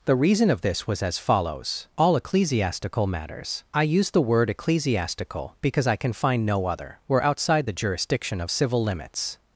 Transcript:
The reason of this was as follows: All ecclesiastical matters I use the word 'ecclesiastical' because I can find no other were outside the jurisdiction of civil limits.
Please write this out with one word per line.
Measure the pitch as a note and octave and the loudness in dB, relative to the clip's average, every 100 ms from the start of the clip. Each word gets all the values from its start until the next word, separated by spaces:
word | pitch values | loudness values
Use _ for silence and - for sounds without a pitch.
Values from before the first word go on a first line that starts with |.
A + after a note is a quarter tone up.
The | - | 2
reason | C3 D#3 G#3 A3+ | 4 4 4 4
of | G#2 | 2
this | B2 G#2 - | 0 -2 -2
was | G2+ | -2
as | F#2 - | -2 -2
follows: | - G#2+ E2 C#2 - - - | 2 2 2 -6 -8 -10 -10
All | - E3+ | 0 2
ecclesiastical | D3+ - F#3+ F3 A#2+ F#2 - G2 - | 2 0 0 2 0 0 -4 -4 -2
matters | G2+ E2+ D#2 - - - _ | -2 -2 -8 -12 -10 -12 _
I | D3+ | -2
use | D3+ E3+ G3+ | 2 2 4
the | F#3+ | 2
word | A#2 A#2 A2+ | 4 4 2
'ecclesiastical' | G2+ - E3 C#3+ G#2+ E2+ - F#2+ - C2+ _ | 0 0 0 2 0 -2 -6 -8 -8 -8 _
because | D3 D3+ | -2 0
I | B2 | 0
can | G#2+ C3 | 0 -2
find | G#2+ C3+ B2 | 0 0 2
no | G#2+ G2+ | 2 0
other | F#2 E2 C#2 - - | 0 -4 -8 -16 0
were | C3 | 2
outside | C#3+ C#3+ - D#3 B2 | 2 0 0 0 0
the | |
jurisdiction | F#2 G#2+ F2+ - C3 - F#2+ | -2 -2 -2 -2 -2 -2 -4
of | E2+ | -4
civil | - C3 A#2+ | -2 0 2
limits. | G#2+ F2 B1+ - - - _ | 0 -2 -6 -8 -8 -10 _